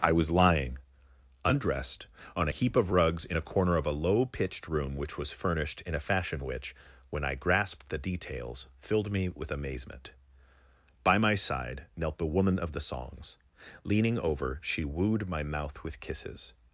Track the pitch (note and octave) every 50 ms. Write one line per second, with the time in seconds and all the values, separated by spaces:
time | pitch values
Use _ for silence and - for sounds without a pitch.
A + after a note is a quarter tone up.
0 | E2 E2+ E2 E2+ D#2+ D#2 E2+ F2+ F2+ F2+ E2+ D2+ C2 B1+ B1+ - - _ _ -
1 | - - - - - - - _ - F2 E2 C#3+ B2 F#2 C2+ C2+ C2+ - - -
2 | - - - - - - - F2 E2+ D#2 C#2 - - - - C3 G#2+ F2+ F#2 F2+
3 | E2+ E2 E2 E2 - - E2+ D#2+ D2+ - - G2 F#2 F2+ F2 D#2+ D2 D2 D2 D2+
4 | E2 F2+ G2+ A2+ C3 B2 - - G2 F2+ - - - - D#2+ D2+ C#2 C2+ C#2 C#2
5 | C#2+ C#2 - - D2+ - - - - F#2 E2+ D#2+ D2+ - - - - - D#2+ C#2+
6 | - - G2 F#2+ F2+ - - C#2 C2+ C2 B1+ - - - - - - - - -
7 | - _ - D2+ C#2+ C2+ C2+ C2+ - F2+ F2+ G2+ G#2 - - - - - - D2
8 | - F#2 F2+ E2+ - - C#2 B1 A#1+ A#1+ A#1+ - - - - _ - - G#2+ A2
9 | G2+ G2+ G2+ F#2+ F#2 F2+ - - D2 - D2 C#2+ C#2+ C2+ C2 B1+ - - - -
10 | - - - - _ _ - - - _ _ _ _ _ _ _ _ _ _ _
11 | _ F#2 F#2 G#2 A2 G#2+ G#2+ F#2+ - - C#2+ C2 B1 A#1+ C2+ C#2 - - _ E2
12 | E2 D#2 D2+ - E2+ D#2 D2+ F#2 F#2+ G2 F#2 - E2+ D#2+ C#2+ C#2+ - - - B1+
13 | B1 - - - - - - _ _ _ _ _ - - - - _ - G2+ G#2+
14 | A2 A2+ A#2 A#2 - E2 D2+ C#2 C#2 C2 C2+ C#2+ - - - - D#2 C#2+ C#2+ E2+
15 | F#2+ G#2+ A2 G#2+ G2+ F2+ E2+ D#2 D2+ D2 D2+ D2 D2 C#2+ - - - D#2 - -
16 | - - D#2 - - - - - - - - _ _ _